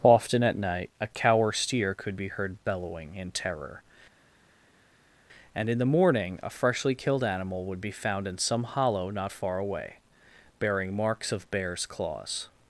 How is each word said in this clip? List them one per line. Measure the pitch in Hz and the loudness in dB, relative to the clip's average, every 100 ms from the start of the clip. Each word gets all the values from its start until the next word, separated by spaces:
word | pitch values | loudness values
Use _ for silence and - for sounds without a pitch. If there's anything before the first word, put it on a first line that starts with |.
Often | 127 117 - 123 | 10 8 6 2
at | 117 101 | 2 2
night | 98 87 - _ | -2 -2 -6 _
a | |
cow | 110 - 120 113 | -8 2 4 6
or | 110 | 4
steer | - - 127 95 | 0 -2 0 0
could | 95 - 95 | -2 -6 -6
be | 95 | -6
heard | - 98 90 | -6 -6 -4
bellowing | - 95 87 82 76 95 | -4 -4 -6 -10 -12 -10
in | 90 | -8
terror, | - 98 80 69 - _ - - _ _ _ _ _ _ _ _ _ _ _ _ - - | -6 -6 -6 -8 -12 _ -20 -20 _ _ _ _ _ _ _ _ _ _ _ _ -20 -10
and | - 110 | -4 0
in | 117 | 2
the | |
morning | 123 156 185 123 90 90 | 4 6 6 4 0 -6
a | - | -10
freshly | - 123 123 135 | 0 2 2 -2
killed | 127 - 139 | 0 0 0
animal | 117 92 95 92 | 0 -2 -4 -6
would | 95 92 | -6 -6
be | 104 | -8
found | - 110 98 98 | -4 -4 -2 -4
in | 92 | -4
some | - 117 | -2 -2
hollow | 117 139 131 101 92 | -2 0 2 2 -2
not | 104 95 | -4 -6
far | - 98 92 | -4 -4 -2
away, | 101 85 50 - _ _ - - - _ | -2 -4 -8 -14 _ _ -20 -20 -20 _
bearing | 107 98 95 | 0 0 -2
marks | 101 110 110 - | 0 0 0 -4
of | 104 - | -6 -2
bear's | 101 92 87 | -4 -2 -6
claws. | - - 85 62 50 - - _ | -8 -6 -6 -6 -8 -10 -10 _